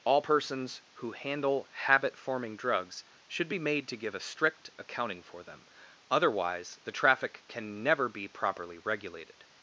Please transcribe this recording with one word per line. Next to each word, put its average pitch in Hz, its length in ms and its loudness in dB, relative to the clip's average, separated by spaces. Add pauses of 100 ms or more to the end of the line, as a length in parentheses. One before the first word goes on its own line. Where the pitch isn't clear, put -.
All 143 200 6
persons 135 600 0 (100)
who 120 180 -6
handle 139 600 0
habit 139 440 4
forming 123 380 -4
drugs 98 480 0 (240)
should 170 220 -4
be 196 100 -2
made 147 300 -2
to 123 80 -8
give 107 180 -6
a 92 60 -6
strict - 580 -2
accounting 98 440 -6
for 87 200 -14
them, - 240 -18 (420)
otherwise 98 760 2
the 110 80 -6
traffic - 560 2
can 107 340 -8
never 139 240 2
be 104 220 -8
properly 87 500 -4
regulated. 92 680 -6 (180)